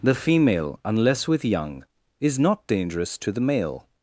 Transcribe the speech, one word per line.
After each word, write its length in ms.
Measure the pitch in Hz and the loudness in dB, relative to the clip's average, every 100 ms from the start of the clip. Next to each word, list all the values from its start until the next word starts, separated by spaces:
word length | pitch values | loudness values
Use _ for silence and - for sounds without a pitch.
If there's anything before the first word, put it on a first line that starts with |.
The 120 | 127 | 2
female, 640 | 135 - 165 143 90 76 - | 2 2 4 4 2 -2 -6
unless 440 | - 110 120 135 - | -2 2 2 0 -2
with 180 | 156 | -2
young, 400 | 127 90 76 67 - _ _ _ | 0 -2 -4 -12 -18 _ _ _
is 180 | 147 131 | -2 2
not 260 | 160 208 - | 0 0 -2
dangerous 500 | 101 87 85 87 - | -2 -2 -4 -6 -6
to 160 | - | -6
the 80 | 104 | -2
male. 480 | 127 139 82 65 _ _ | 0 0 -2 -6 _ _